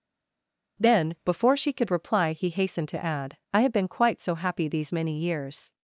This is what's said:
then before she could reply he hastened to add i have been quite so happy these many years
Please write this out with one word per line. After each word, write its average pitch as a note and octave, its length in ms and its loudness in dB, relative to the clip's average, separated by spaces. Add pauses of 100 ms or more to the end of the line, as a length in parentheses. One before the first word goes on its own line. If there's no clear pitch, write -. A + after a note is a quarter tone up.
(800)
then F#3 440 4
before A#3 320 2
she C#4 160 -2
could - 180 -2
reply F3 420 0
he E3+ 180 -2
hastened E3+ 400 -2
to - 140 -6
add D3 340 -6 (140)
i G#3+ 100 4
have B3 100 2
been F#3+ 160 2
quite - 320 0
so E3+ 160 -2
happy E3+ 320 -2
these D#3 240 -2
many D#3+ 260 -2
years D#3 540 -6 (240)